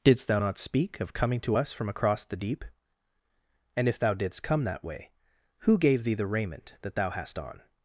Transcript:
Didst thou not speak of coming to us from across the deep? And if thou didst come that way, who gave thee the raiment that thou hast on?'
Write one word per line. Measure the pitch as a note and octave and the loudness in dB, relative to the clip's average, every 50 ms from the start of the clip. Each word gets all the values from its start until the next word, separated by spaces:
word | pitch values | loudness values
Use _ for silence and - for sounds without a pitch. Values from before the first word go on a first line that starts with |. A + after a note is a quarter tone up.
| _ | _
Didst | C3+ B2+ - - | 8 6 6 4
thou | - G#2+ | 0 0
not | G#2 G2+ G2+ F#2 - | 0 0 -2 -4 -6
speak | - - - C3 - - - - | -6 -2 0 -2 -2 -2 -4 -6
of | A2 - | -6 -6
coming | - - A#2+ A#2 B2 A#2 | -2 -2 0 0 0 -2
to | - - G#2+ | 0 0 2
us | A2+ C#3+ - | 2 0 -2
from | - - A2+ G#2 | -6 -6 -6 -6
across | G2 - - G#2 G#2 - - | -4 0 0 0 0 0 -4
the | _ G2+ | _ -6
deep? | F2+ G2+ G2+ C3 - - - _ _ _ _ _ _ _ _ _ _ _ _ _ _ _ _ _ _ _ _ _ | -6 -4 -4 -4 -6 -8 -16 _ _ _ _ _ _ _ _ _ _ _ _ _ _ _ _ _ _ _ _ _
And | B2+ B2 B2 | 0 0 0
if | A2+ - | 0 2
thou | B2 A2 G2+ | 0 0 0
didst | F#2+ G2+ F2+ - - | 0 -2 -4 -4 -6
come | - - D#3 D3+ C#3 | -2 -2 0 0 0
that | F#2+ F2 - - | -2 -4 -6 -8
way, | E2 D2+ - - _ _ _ _ _ _ _ _ _ _ _ | -10 -10 -10 -14 _ _ _ _ _ _ _ _ _ _ _
who | - A3 A3 F#3 | 2 4 4 6
gave | E3 C#3+ C3+ B2 A2+ | 6 4 4 4 2
thee | A#2 A2 | 0 0
the | G#2 G#2 | 0 0
raiment | G2 G#2 A2 A2 F#2 D2+ - _ - - _ | -2 0 -2 -2 -4 -6 -12 _ -20 -20 _
that | - G2 - | -10 -6 -2
thou | G#2 G2 F#2 | -2 -2 -2
hast | F2+ F2+ D#2 - - - | -4 -6 -8 -8 -8 -8
on?' | D2 A#1+ G1+ - - _ _ _ | -10 -10 -14 -16 -20 _ _ _